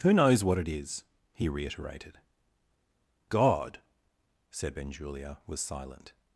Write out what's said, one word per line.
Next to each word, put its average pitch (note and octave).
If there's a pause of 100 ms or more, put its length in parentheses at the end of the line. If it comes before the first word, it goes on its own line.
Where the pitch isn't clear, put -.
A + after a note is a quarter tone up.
"Who F#3
knows C3
what F#2
it E2+
is?" D2+ (300)
he -
reiterated. C#2+ (1080)
"God," G#2+ (720)
said. C#2
Benjulia C#2+
was D#2+
silent. C2+ (220)